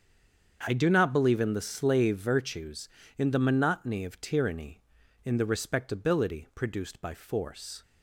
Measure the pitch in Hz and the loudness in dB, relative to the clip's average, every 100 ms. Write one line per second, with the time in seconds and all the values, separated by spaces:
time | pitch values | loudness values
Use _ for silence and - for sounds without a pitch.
0 | _ _ _ _ _ _ - 123 156 185 | _ _ _ _ _ _ -4 2 4 4
1 | 175 139 131 113 110 104 - - 135 131 | 4 4 4 4 2 -2 -4 -2 2 4
2 | 113 98 107 131 127 85 78 76 - - | 4 2 0 0 -2 -10 -12 -14 -16 -20
3 | - - 139 131 131 131 143 175 123 104 | -16 -2 0 2 2 2 2 -2 -4 -4
4 | 92 - - 151 120 80 73 - _ _ | -6 -10 -4 -2 0 -4 -10 -16 _ _
5 | _ _ 131 120 110 110 - 131 - 98 | _ _ -2 0 0 -2 -2 -4 -4 -4
6 | 156 170 101 80 - - 123 101 90 - | 0 2 0 -4 -12 -8 -6 -4 -8 -10
7 | 87 80 - 113 78 - - - _ _ | -12 -12 -6 -4 -4 -12 -16 -16 _ _